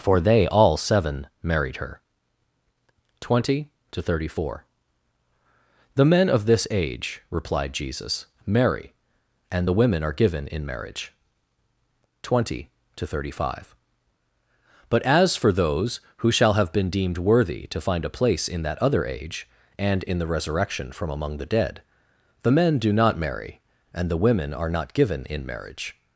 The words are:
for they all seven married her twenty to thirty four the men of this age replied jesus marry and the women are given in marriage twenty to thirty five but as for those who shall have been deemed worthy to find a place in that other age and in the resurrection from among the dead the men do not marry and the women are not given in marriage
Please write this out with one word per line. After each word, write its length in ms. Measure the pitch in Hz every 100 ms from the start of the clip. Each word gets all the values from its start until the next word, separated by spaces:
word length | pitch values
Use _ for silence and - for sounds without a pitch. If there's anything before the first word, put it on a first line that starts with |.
for 180 | - 92
they 280 | 87 113 87
all 300 | 101 104 80
seven 500 | - 107 78 69 - _
married 340 | 85 80 67 64
her 240 | 69 - _ _ _ _ _ _ _ _ _ _ _ _
twenty 500 | - 120 - 139 147 _ _
to 100 | -
thirty 400 | 85 82 80 -
four 260 | 76 - _ _ _ _ _ _ _ _ _ _ _ _ _
the 100 | -
men 240 | 143 175 190
of 160 | -
this 220 | 104 113 -
age 500 | 104 76 60 - - _
replied 440 | 85 - 76 71
jesus 540 | - 67 - - - - _
marry 500 | - 107 123 62 - _ _ _ _ _ _
and 160 | 90
the 140 | 90 92
women 240 | 123 85
are 200 | 78 73
given 260 | 110 76 71
in 180 | 78 71
marriage 480 | 60 - - - _ _ _ _ _ _ _ _ _ _ _
twenty 460 | - 123 113 62 - _ _ -
to 100 | -
thirty 400 | 76 69 - 67
five 280 | - - _ _ _ _ _ _ _ _ _ _ _ _
but 120 | 117
as 320 | 127 156 185
for 160 | - 110
those 500 | 90 82 73 117 - _ _
who 120 | 117
shall 220 | 113 113
have 200 | 104 95
been 180 | 107 95
deemed 260 | 95 92 87
worthy 500 | 90 117 92 58 -
to 120 | -
find 240 | 98 87
a 60 | 71
place 380 | - 123 82 -
in 120 | 85
that 200 | 76 76
other 240 | 135 120 65
age 420 | 62 78 - - _ _ -
and 240 | 101 98
in 160 | - 87
the 80 | 82
resurrection 680 | 80 80 78 101 - 65
from 160 | - 80
among 300 | 73 76 73
the 140 | 73
dead 280 | 110 80 - _ _ _ _ _ _
the 100 | 117
men 260 | 143 175 143
do 140 | 107
not 260 | 104 113 82
marry 440 | 76 55 55 - _ _ _
and 160 | - 87
the 120 | 82
women 300 | 110 110 73
are 160 | 69 82
not 240 | 85 67
given 320 | - 123 73
in 220 | 65 73 62
marriage 500 | 58 50 - - - _